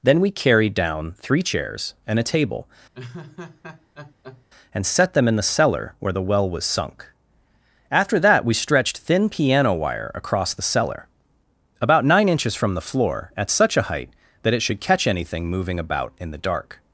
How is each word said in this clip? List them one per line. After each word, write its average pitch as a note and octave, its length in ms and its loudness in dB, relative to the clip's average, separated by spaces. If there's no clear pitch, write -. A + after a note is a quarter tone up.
Then C#3 160 6
we G3 120 2
carried A2 420 4
down E2 460 -2
three D#3 240 0
chairs A1+ 500 -6
and A2 100 0
a A#2 60 0
table, A#2+ 440 -2
and G2+ 120 -4
set - 300 0
them B2 140 4
in A2 80 2
the G#2 60 0
cellar F#2+ 580 0
where F#2+ 120 -2
the F#2 100 -2
well G2+ 260 0
was E2+ 160 -6
sunk. - 420 -6
After F#3+ 260 2
that, F3+ 260 4
we A#2 80 2
stretched - 460 0
thin G3 300 2
piano C3+ 440 2
wire B1+ 420 -4
across - 380 -2
the - 100 -10
cellar, - 440 -2
about B2+ 240 4
nine F#3+ 240 4
inches D3 280 -2
from G2 180 0
the E2+ 60 -2
floor, F2+ 560 -2
at G2+ 140 -4
such - 260 2
a - 60 2
height C#2 280 -6
that A2+ 100 2
it A#2 80 -2
should G#2 200 -4
catch - 260 0
anything E2+ 400 -2
moving F2+ 320 -4
about D#2 400 -4
in E2+ 120 -8
the D2 80 -12
dark. - 420 -6